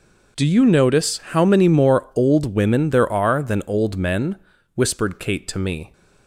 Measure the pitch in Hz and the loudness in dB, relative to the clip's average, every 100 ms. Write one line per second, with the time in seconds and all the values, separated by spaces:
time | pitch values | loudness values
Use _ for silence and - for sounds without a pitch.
0 | _ _ _ - 147 202 262 156 127 143 | _ _ _ -4 0 2 4 4 4 2
1 | - - - 160 180 196 180 156 135 131 | -2 -10 -6 0 2 4 4 4 4 2
2 | - - 127 151 135 101 104 120 156 131 | -2 -2 2 0 0 -2 0 0 0 0
3 | 120 104 101 135 131 104 - 104 110 95 | 0 0 -2 -2 -4 -6 -4 -2 -2 -2
4 | 90 92 147 190 _ _ _ - 127 - | -2 -2 -4 -8 _ _ _ -4 -4 -2
5 | 104 - - 95 - 98 95 82 78 _ | -6 -6 -8 -8 -8 -8 -8 -8 -14 _
6 | _ _ | _ _